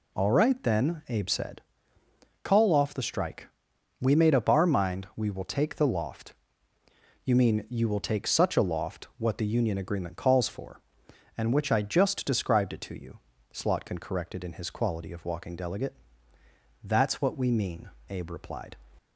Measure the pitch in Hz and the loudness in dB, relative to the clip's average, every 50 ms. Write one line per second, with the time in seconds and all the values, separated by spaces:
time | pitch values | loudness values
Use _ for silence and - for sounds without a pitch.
0 | _ _ _ - 98 104 113 147 220 262 262 - - 123 110 107 120 160 175 151 | _ _ _ 0 2 4 4 4 4 4 2 2 2 2 2 4 2 2 -2 -4
1 | - - 123 107 98 - - - - - - - _ _ _ _ _ _ _ _ | -6 -4 -2 -2 -2 -2 -4 -4 -4 -8 -10 -16 _ _ _ _ _ _ _ _
2 | _ _ _ _ - _ _ _ _ - 196 208 226 208 165 143 143 139 - - | _ _ _ _ -20 _ _ _ _ 2 4 4 6 6 4 4 4 2 -2 -6
3 | 120 - - - 87 - - - - - _ _ _ _ _ _ _ _ _ _ | -6 -4 -4 -4 -4 -4 -6 -10 -18 -20 _ _ _ _ _ _ _ _ _ _
4 | 127 131 143 160 165 160 147 127 - - 117 143 175 180 143 104 95 92 90 95 | 2 4 4 6 6 6 6 4 4 4 4 4 4 4 4 2 2 2 0 -4
5 | 95 - _ - 107 104 95 95 92 - - 139 151 156 - - 156 131 95 87 | -6 -10 _ -4 -4 -4 -2 -4 -6 -4 0 -2 -2 -2 0 0 0 0 2 -2
6 | 80 73 - - - - - _ _ _ _ _ _ _ _ _ _ _ _ _ | -4 -6 -10 -14 -20 -20 -20 _ _ _ _ _ _ _ _ _ _ _ _ _
7 | _ _ _ _ _ - 123 127 123 117 107 107 107 - 127 117 117 110 104 101 | _ _ _ _ _ 2 4 4 4 4 4 2 -2 -4 -2 -2 0 0 0 -2
8 | - - 110 101 - - - - 175 180 - 165 135 90 82 78 82 80 - - | 0 -2 -2 -2 0 0 2 2 2 4 4 0 2 2 0 -2 -2 -4 -8 -12
9 | - - _ - 110 113 104 - 113 104 110 120 120 110 101 98 95 - 104 98 | -20 -20 _ -2 -2 -2 0 0 -2 0 0 0 0 0 0 -2 -2 -4 -4 -4
10 | 90 85 - - - 131 131 131 120 - - - - - - - _ _ _ _ | -4 -8 -10 -2 2 4 4 4 2 0 -6 -12 -14 -14 -16 -20 _ _ _ _
11 | _ - - - _ _ _ - 113 113 123 147 147 - 120 107 107 101 - 170 | _ -20 -20 -20 _ _ _ -2 -2 0 0 0 0 2 0 0 0 0 2 2
12 | 196 190 - - - - 131 - - - 117 107 101 92 85 - - - 87 85 | 2 2 0 -4 -4 -2 -2 -2 2 2 2 2 2 0 -6 -10 -10 -10 -10 -12
13 | - 65 - - _ _ _ _ _ _ _ - - 107 95 - - - 92 85 | -12 -14 -16 -18 _ _ _ _ _ _ _ -4 0 0 0 0 -2 -6 -8 -8
14 | - - 95 90 85 _ - 92 90 87 85 - 87 - - - 117 98 85 82 | -6 -4 -4 -4 -4 _ -8 -8 -8 -8 -8 -8 -10 -10 -4 -2 -2 -2 -2 -4
15 | 85 90 85 85 - 87 85 82 - 87 87 80 87 87 92 101 131 139 - - | -8 -10 -12 -8 -6 -6 -6 -6 -6 -10 -8 -6 -6 -6 -4 -4 -6 -8 -8 -14
16 | - _ - _ _ _ _ _ _ - _ _ _ _ _ _ - 98 110 110 | -20 _ -20 _ _ _ _ _ _ -20 _ _ _ _ _ _ -6 0 2 2
17 | 135 - - - 147 127 - 135 127 123 120 110 101 92 82 80 - - - - | 2 2 0 -2 -2 -2 0 0 0 2 2 2 0 -2 -4 -8 -12 -16 -20 -20
18 | - - 101 92 87 82 85 80 - - 73 65 - - - - - - - - | -12 -8 -6 -6 -4 -6 -8 -10 -8 -10 -10 -10 -10 -12 -16 -18 -20 -20 -20 -20
19 | _ _ _ | _ _ _